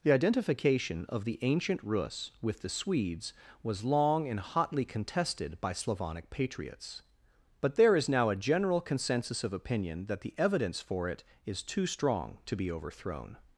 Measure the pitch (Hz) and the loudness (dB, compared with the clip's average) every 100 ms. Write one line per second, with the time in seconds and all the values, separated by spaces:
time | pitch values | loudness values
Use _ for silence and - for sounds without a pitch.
0 | 156 135 175 247 - 135 147 131 - 82 | 6 6 6 2 0 2 2 2 0 -6
1 | 87 117 107 110 127 160 - 185 104 107 | -4 -4 -4 -2 0 2 0 -4 0 0
2 | 78 - - - 110 104 95 - - 170 | 0 -6 -12 -4 -4 -4 -6 -6 0 0
3 | 95 82 - - - - 117 98 120 147 | 0 -4 -8 -12 -20 -8 -6 -4 0 4
4 | 147 156 147 107 98 165 165 143 127 113 | 4 2 0 -4 -2 0 0 0 -2 -4
5 | 101 180 170 - 76 80 95 90 - 101 | -2 -2 -2 -4 -6 -4 -4 -2 -2 -2
6 | 85 82 - - 127 - 69 - - - | -2 -6 -8 -4 -4 -4 -10 -10 -14 -16
7 | _ _ _ _ _ _ 139 143 226 180 | _ _ _ _ _ _ 0 6 8 8
8 | - 131 113 95 107 170 196 175 - 139 | 4 4 4 2 2 4 4 2 0 -2
9 | - 123 - 117 107 95 - 117 90 80 | 0 0 0 -4 -4 -4 -2 -2 -2 -4
10 | 101 98 110 - 190 135 95 87 - 92 | -4 -4 -4 0 2 2 0 -4 -4 -2
11 | 87 - - _ - 98 - - 185 - | -2 -4 -12 _ -8 -8 -4 -2 -2 0
12 | 143 101 58 - - 95 92 82 76 - | 0 0 -4 -12 -8 -4 -2 -4 -8 -8
13 | 98 76 57 - - | -8 -8 -10 -18 -20